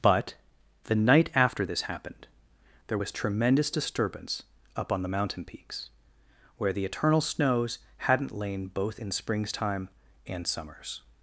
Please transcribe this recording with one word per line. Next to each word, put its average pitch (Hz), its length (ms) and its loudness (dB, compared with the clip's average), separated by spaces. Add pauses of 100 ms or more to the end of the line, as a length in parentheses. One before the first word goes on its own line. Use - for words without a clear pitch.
But, 98 320 4 (520)
the 113 100 0
night 127 400 6
after 123 300 2
this 90 200 -2
happened, - 460 -10 (580)
there 107 120 -2
was 95 140 -2
tremendous 120 600 2
disturbance - 720 -4 (340)
up - 160 -2
on 95 100 0
the 90 60 -2
mountain 98 360 -2
peaks, - 460 -14 (680)
where 101 160 2
the 98 100 0
eternal 156 360 4
snows 123 580 0 (200)
hadn't 131 380 0
lain 98 320 -4
both 101 320 -2
in 101 140 -6
Spring's 107 400 -2
time 98 380 -2 (360)
and 87 220 -6
Summer's. - 560 -8 (180)